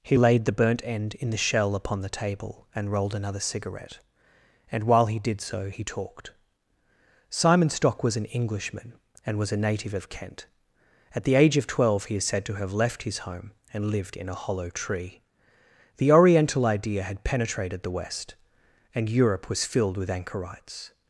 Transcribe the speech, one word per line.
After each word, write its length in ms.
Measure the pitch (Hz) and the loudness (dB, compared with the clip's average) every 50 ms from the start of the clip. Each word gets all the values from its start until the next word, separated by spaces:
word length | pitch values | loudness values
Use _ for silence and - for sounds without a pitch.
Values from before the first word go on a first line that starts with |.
| _ | _
He 140 | - 143 | 4 4
laid 300 | 123 123 120 120 120 113 | 6 6 6 6 4 2
the 80 | 135 | 0
burnt 280 | 107 - 117 113 117 120 - | 2 2 2 2 2 0 -2
end 300 | 120 117 104 104 107 - | -6 -4 -4 -4 -6 -6
in 160 | - 135 117 | -6 -4 -4
the 60 | 113 | -2
shell 380 | 110 - - - 113 104 101 101 | -2 -2 0 2 2 2 2 0
upon 280 | 98 - - 107 98 | -2 -2 -4 -4 -4
the 60 | 95 95 | -4 -6
table 580 | - - 110 101 98 - - 101 - - _ _ _ | -6 -6 -4 -6 -6 -6 -8 -12 -12 -14 _ _ _
and 180 | 113 104 101 | -6 -4 -2
rolled 220 | 104 101 98 101 107 | 0 0 0 -2 -2
another 260 | 104 101 101 98 101 | -4 -4 -6 -6 -6
cigarette; 580 | - - - 107 - 95 98 98 - - - - _ _ _ _ _ _ _ _ _ _ _ _ _ _ | -6 -6 -6 -6 -8 -8 -10 -10 -14 -16 -18 -20 _ _ _ _ _ _ _ _ _ _ _ _ _ _
and 140 | - 113 107 | -6 -2 2
while 220 | 117 120 117 117 | 4 6 6 6
he 120 | 107 110 110 | 4 0 -2
did 220 | 101 120 107 101 | -2 -2 -4 -4
so, 300 | - - - 98 98 98 | -6 -8 -6 -6 -6 -8
he 160 | 95 - 104 | -8 -8 -10
talked. 480 | - - 110 95 - - - - - _ _ _ _ _ _ _ _ _ _ _ _ _ _ _ _ _ _ _ _ | -8 -6 -8 -8 -8 -12 -18 -20 -20 _ _ _ _ _ _ _ _ _ _ _ _ _ _ _ _ _ _ _ _
"Simon 400 | - - - 165 170 180 165 151 | -4 2 4 6 6 6 4 2
Stock 340 | - - - 131 - - - | 2 2 2 2 2 2 -2
was 120 | 120 107 | -2 0
an 100 | 120 107 | -2 -6
Englishman, 680 | - - 123 120 107 110 98 - - - 104 - 120 - _ _ _ _ - _ | -4 -4 -4 -2 -2 -4 -6 -6 -8 -10 -12 -14 -16 -20 _ _ _ _ -10 _
and 120 | 120 110 104 | -6 -2 -2
was 140 | 107 98 | -2 -2
a 100 | 110 104 | -2 0
native 320 | 104 107 107 104 - 104 104 | 0 0 -2 -2 -4 -6 -6
of 160 | 95 - _ | -8 -8 _
Kent. 360 | - - - 92 - - - _ _ _ _ _ _ _ _ _ _ _ _ _ - | -12 -12 -12 -14 -14 -18 -20 _ _ _ _ _ _ _ _ _ _ _ _ _ -10
At 100 | - - | -4 0
the 100 | 139 131 | 4 6
age 220 | 131 151 160 139 | 8 8 8 6
of 100 | 147 123 | 2 0
twelve 400 | - - - 127 113 104 101 - | 0 0 2 4 4 4 2 0
he 100 | - 107 | -4 -4
is 100 | 98 - | -4 -2
said 180 | - - 101 101 | -2 -2 -2 -4
to 80 | - 104 | -4 -6
have 180 | 98 101 92 | -6 -6 -2
left 320 | 98 104 113 120 - - - | 0 0 0 0 -2 -6 -8
his 160 | 107 - - | -8 -8 -8
home 320 | - 90 87 90 92 101 _ _ _ _ | -8 -10 -10 -12 -12 -16 _ _ _ _
and 180 | - 107 104 107 | -6 -4 -2 -2
lived 260 | 107 104 92 - - | -2 -2 -4 -6 -10
in 120 | - 95 92 | -10 -8 -8
a 60 | 90 | -8
hollow 360 | - - - 98 92 87 87 | -8 -6 -6 -4 -4 -6 -8
tree. 520 | - - - - 104 87 90 90 - _ _ _ _ _ _ _ _ _ _ _ _ _ _ _ _ | -8 -8 -6 -4 -4 -6 -6 -10 -14 _ _ _ _ _ _ _ _ _ _ _ _ _ _ _ _
The 160 | - 131 143 | 0 4 6
Oriental 540 | 147 165 180 180 170 160 151 143 - 139 123 | 8 8 8 8 8 6 4 4 2 2 2
idea 360 | 113 107 104 - 110 104 98 | 2 2 0 -2 -2 -4 -2
had 220 | 92 95 98 - _ | -4 -4 -8 -6 _
penetrated 580 | - 147 123 117 - - - 95 90 95 90 | -2 0 0 -2 -2 -4 -6 -6 -6 -6 -6
the 80 | - 92 | -6 -6
West, 440 | 90 90 85 - - - - - - _ _ _ _ _ _ _ _ _ _ _ _ | -4 -4 -6 -6 -10 -10 -12 -14 -18 _ _ _ _ _ _ _ _ _ _ _ _
and 140 | 123 113 107 | -4 -2 2
Europe 400 | 113 127 127 110 98 90 - - | 4 4 4 4 2 0 -4 -6
was 160 | - - - | -4 -4 -4
filled 320 | - - 131 110 98 92 | 0 2 2 2 2 0
with 140 | 101 95 90 | -2 -4 -2
anchorites. 840 | 95 90 90 - - 101 90 - - - _ - - - - - _ _ _ | -4 -6 -6 -8 -8 -8 -8 -8 -14 -18 _ -18 -16 -16 -16 -18 _ _ _